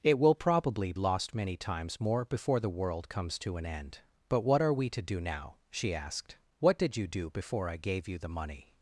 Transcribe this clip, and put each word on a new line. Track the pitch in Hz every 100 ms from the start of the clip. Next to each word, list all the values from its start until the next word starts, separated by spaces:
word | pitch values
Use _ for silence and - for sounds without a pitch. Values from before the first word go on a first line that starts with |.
It | 156 135
will | 151
probably | 160 175 170 139 107 95 87
lost | 95 92 -
many | 113 98 87
times | - 82 85 -
more | 107 117 123
before | 127 - 123
the | 107 87
world | 92 85 -
comes | - 87 -
to | 104 87
an | 82
end." | 78 71 - _ _ _
"But | 127
what | 113 143
are | 156
we | 135 131
to | -
do | 90 95
now?" | 85 76 67 - _
she | - 110
asked. | 80 73 - - - _ _
"What | 160 190
did | 165 117
you | 95
do | 98 82
before | 98 - 113 87
I | 82
gave | 98 92 92
you | 87
the | 85
money?" | 85 76 71 - _